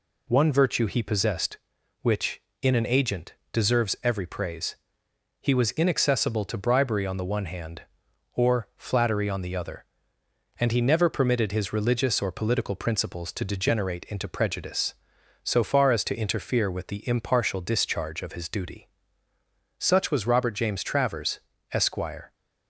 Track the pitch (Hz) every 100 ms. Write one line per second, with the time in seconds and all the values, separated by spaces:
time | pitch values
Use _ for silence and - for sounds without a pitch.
0 | _ _ - 120 156 135 135 - 110 123
1 | 110 101 110 92 - - _ _ _ _
2 | 123 107 - - _ _ 131 127 113 131
3 | 127 95 - _ _ 120 104 120 107 -
4 | 123 107 87 - 92 82 - - _ _
5 | _ _ _ _ - 127 117 - 175 -
6 | - 135 131 110 101 101 120 127 131 104
7 | 95 95 92 104 90 90 80 85 - _
8 | _ _ _ - 123 123 - _ - 123
9 | 120 104 101 98 90 90 82 78 _ _
10 | _ _ _ _ _ - 120 120 120 160
11 | 170 - 127 120 107 104 101 110 107 123
12 | 131 - 98 - 110 120 - 98 - 110
13 | 95 87 85 - 101 98 - 113 95 90
14 | - 101 - - 107 90 80 - - -
15 | _ _ _ _ - 123 107 139 139 117
16 | - 123 110 107 - 123 101 90 - 101
17 | - 120 - 123 110 95 87 113 - -
18 | 80 80 85 90 82 104 87 - _ _
19 | _ _ _ _ _ _ _ _ - 185
20 | - 135 104 123 120 101 113 98 - 143
21 | 123 78 76 - _ _ _ 110 - -
22 | 82 76 - _ _ _